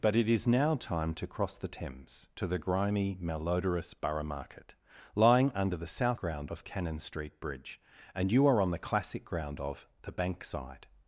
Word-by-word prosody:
But 110 Hz, 0 st, +4 dB
it 115 Hz, -1 st, +4 dB
is 115 Hz, +1 st, +3 dB
now 135 Hz, +6 st, +5 dB
time 80 Hz, -, -1 dB
to -, -, -6 dB
cross -, -, -3 dB
the -, -, -6 dB
Thames 65 Hz, -1 st, -10 dB
to -, -, -3 dB
the 90 Hz, +1 st, 0 dB
grimy, 100 Hz, +3 st, 0 dB
malodorous 85 Hz, +2 st, -1 dB
Borough 75 Hz, 0 st, -3 dB
Market, 70 Hz, -3 st, -10 dB, 0.4 s
lying 120 Hz, +5 st, +7 dB
under 95 Hz, -4 st, 0 dB
the 85 Hz, -, -7 dB
south 120 Hz, +8 st, +1 dB
ground 75 Hz, -7 st, -5 dB
of -, -, -9 dB
Cannon 85 Hz, -4 st, -4 dB
Street 75 Hz, -1 st, -5 dB
bridge, 70 Hz, -4 st, -8 dB, 0.3 s
and 95 Hz, +2 st, 0 dB
you 135 Hz, +4 st, +7 dB
are 125 Hz, -8 st, +6 dB
on 95 Hz, -, +2 dB
the 85 Hz, -, -2 dB
classic -, -, -1 dB
ground 75 Hz, -4 st, -5 dB
of 70 Hz, 0 st, -6 dB, 0.2 s
The -, -, -9 dB
Bankside. 85 Hz, -7 st, -3 dB
90 Hz, 185 wpm, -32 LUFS, 75-105 Hz, 0.4 s, lying